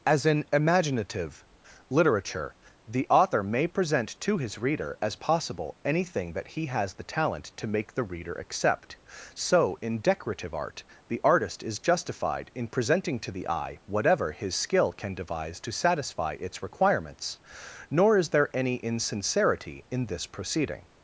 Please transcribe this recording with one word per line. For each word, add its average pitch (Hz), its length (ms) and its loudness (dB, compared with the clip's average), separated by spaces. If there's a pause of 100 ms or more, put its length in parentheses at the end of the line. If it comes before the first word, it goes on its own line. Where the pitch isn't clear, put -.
As 143 220 4
in 151 260 4
imaginative 147 920 0 (420)
literature 113 680 2 (320)
the 117 200 -2
author 147 360 6
may 120 240 2
present 147 540 0
to 208 180 0
his 120 180 -4
reader 107 420 -2
as 107 160 -2
possible 87 680 -2
anything 143 480 -2
that - 140 -6
he 160 180 -6
has 117 300 -4
the - 80 -14
talent 117 540 -4
to 117 100 -6
make 107 260 -2
the 131 100 -2
reader 85 300 -8
accept, - 640 -2 (380)
so 135 440 2
in 113 200 -4
decorative 104 560 -2
art 69 300 -8 (220)
the 117 160 -4
artist 139 380 4
is 107 160 -6
justified 82 800 0
in 120 120 -4
presenting 135 520 0
to - 120 -8
the 92 160 -6
eye 73 380 -4
whatever 107 460 2
his 95 240 -6
skill 160 360 2
can 98 220 -8
devise 85 480 -6
to 120 100 -8
satisfy 127 680 -2
its - 240 -8
requirements; 95 760 -2 (520)
nor 202 260 6
is 170 140 2
there 147 240 4
any 127 220 0
insincerity 113 1120 -2
in 127 160 -2
this 87 200 -6
proceeding. 92 640 -4 (160)